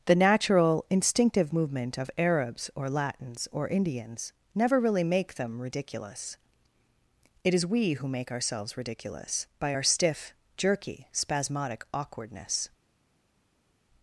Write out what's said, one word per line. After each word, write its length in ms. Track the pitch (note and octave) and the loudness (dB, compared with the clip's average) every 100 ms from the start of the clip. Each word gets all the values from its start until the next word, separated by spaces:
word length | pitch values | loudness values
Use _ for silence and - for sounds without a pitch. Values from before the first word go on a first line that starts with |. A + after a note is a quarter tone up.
The 100 | - | 6
natural, 680 | F3 F#3+ G#3+ - F#3 E3 D#3+ - | 6 8 4 6 6 6 4 2
instinctive 640 | F#3+ - - A#3+ G3+ D3+ | 2 4 4 4 4 2
movement 460 | E3 D#3 C3+ A#2+ B2+ | 2 0 -2 -4 -6
of 120 | C3 - | -6 0
Arabs 540 | E3+ E3 A#2+ A#2+ - | 2 2 0 -6 -10
or 140 | - C3+ | -6 -4
Latins 600 | C#3+ C#3 - B2 A#2+ - | -2 -2 -6 -14 -10 -8
or 160 | C#3+ D3 | -6 -2
Indians 640 | G3 F3+ B2 A2 A#2 - _ _ | 0 0 -4 -8 -12 -12 _ _
never 240 | G3 A#3 C4 | 0 2 4
really 240 | A#3 G3+ | 4 2
make 320 | E3+ F3+ F3+ | 2 2 0
them 260 | - A#2+ A#2 | -6 -6 -6
ridiculous. 760 | B2+ C#3 C3+ A2+ G#2 F#2 - - _ _ _ _ _ _ _ _ _ _ | -6 -6 -6 -8 -10 -12 -12 -14 _ _ _ _ _ _ _ _ _ _
It 100 | F#3 | 2
is 140 | F3+ F3 | 2 2
we 260 | A#3+ G#3 | 2 2
who 140 | C#3 C#3 | 0 -2
make 240 | B2+ B2 | -4 -4
ourselves 460 | B2 - A2+ G#2 - | -4 -4 -4 -6 -8
ridiculous 720 | A#2+ A2+ G#2 D#2+ - - - _ | -8 -8 -8 -10 -6 -6 -8 _
by 160 | D3 | -4
our 100 | C3+ | 0
stiff, 520 | C3 - F3 D3 - _ _ - | 2 4 2 0 -12 _ _ -2
jerky, 500 | F#3+ G3+ - - - | 0 0 -4 -14 -10
spasmodic 720 | - - D3 C3+ C#3+ C#3 A2 - | -8 -2 -2 -2 -4 -4 -8 -6
awkwardness. 760 | C#3 C#3 - A2 G2 - - - _ _ _ _ _ _ _ _ _ _ _ _ _ | -6 -6 -10 -12 -14 -6 -4 -4 _ _ _ _ _ _ _ _ _ _ _ _ _